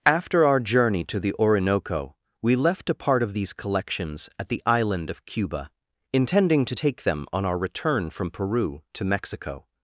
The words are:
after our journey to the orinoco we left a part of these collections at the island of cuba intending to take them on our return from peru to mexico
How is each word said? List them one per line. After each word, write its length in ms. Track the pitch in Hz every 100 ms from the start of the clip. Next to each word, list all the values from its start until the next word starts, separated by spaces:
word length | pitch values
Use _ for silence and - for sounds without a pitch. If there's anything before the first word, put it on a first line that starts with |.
after 420 | - 160 - 175 151
our 120 | 135
journey 440 | 107 120 120 95
to 160 | 78 101
the 120 | 98
orinoco 800 | - 107 104 95 101 - 82 67 _ _ _
we 140 | 113
left 340 | 127 151 185 -
a 60 |
part 260 | - - 127
of 140 | 113
these 180 | 101 95
collections 760 | - 104 98 - - 82 76 - -
at 100 | 98
the 140 | 120
island 460 | - 117 110 92 80
of 160 | - -
cuba 420 | - 90 76 71 _ _ _ _
intending 520 | 131 127 180 185 156 123
to 100 |
take 320 | 120 151 123
them 220 | 104 76 71
on 120 | 95
our 120 | 98 90
return 540 | 92 - 160 131 82
from 220 | - 90
peru 500 | - 98 120 92 71 _
to 120 | -
mexico 640 | 98 98 - - - 69 _ _